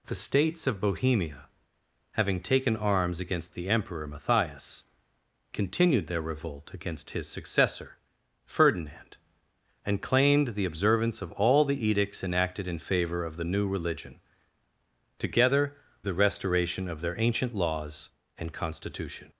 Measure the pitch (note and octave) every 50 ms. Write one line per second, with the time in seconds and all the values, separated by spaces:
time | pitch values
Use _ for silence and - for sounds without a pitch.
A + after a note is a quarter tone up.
0 | _ - A2 - - - - C#3+ D#3 D#3+ D#3+ - - C3 G#2+ F#2+ G2+ G2+ F#2 -
1 | - C3 B2+ G#2 F2 D2+ C#2+ - - _ _ _ _ _ _ _ _ _ _ _
2 | _ _ - - G#2 G2 F#2+ F2+ - - C3 C3+ C3 B2+ A2+ G#2 G#2+ G#2 G2+ F#2+
3 | F2+ F2 F2 E2 F2+ - F#2 E2+ - - - F2+ F2 F#2+ A2 A2+ - - F2+ D#2+
4 | D2+ D2 D2 D2 - - A#2+ A2+ F2+ D#2 C#2+ - - - - - _ _ _ _
5 | _ _ _ _ _ _ _ _ _ _ - - G#2 F2+ - - F3+ F3+ D3 G#2
6 | E2 D#2 F2 E2+ D#2 D#2+ D#2 D2 - D#2+ C#2+ C#2+ - - - - - F2 D#2+ -
7 | - - - F2 D#2+ - - F#2+ F2 - - - C3 A#2 - - - - - _
8 | _ _ _ _ _ _ _ _ _ _ - - D#3 D3 A2+ F2+ D#2+ D2 D2+ -
9 | - _ - _ _ _ _ _ _ _ _ _ _ _ _ _ _ G#2 G2+ G2
10 | - - C3 C3 C#3 C#3+ C#3+ D3 D3 A#2+ G#2 G#2 G2 F2 D2+ D#2+ F#2+ G#2+ A2+ A2
11 | A2+ A#2 A2 - F#2+ E2 - - G2+ A#2 C3+ D3 D3+ C3+ C#3 C3+ A2+ G#2+ G#2 G2
12 | G2+ G2 - - - F2+ F2+ F2+ F#2 F2+ - - F#2 F2+ F2 D#2+ - - F#2+ F2+
13 | F2 E2 F2 F2 E2+ E2 D#2+ D#2+ E2+ E2+ F#2 G2+ G2+ G2 F#2+ F#2 E2 E2+ E2 D#2
14 | - C#2 B1+ - _ _ _ _ _ _ _ _ _ _ _ _ _ _ _ _
15 | _ _ _ _ - F#2 - A#2 A#2+ B2+ C3 C#3+ C#3+ C#3+ C#3+ - _ _ _ _
16 | - G2 F2 F2 G2+ G2+ - - - F#2+ F2+ F2+ F2 E2+ - - F#2+ F2+ E2+ D#2
17 | E2+ E2+ F2 G2+ A2 A#2+ A#2 - C3+ A#2+ A#2 G2+ F2 E2 D#2+ D#2 D2+ D2+ D2+ -
18 | - - _ _ _ _ _ - E2+ E2 - - F2 D#2+ D#2+ - - E2+ - -
19 | E2 D2 - - - - _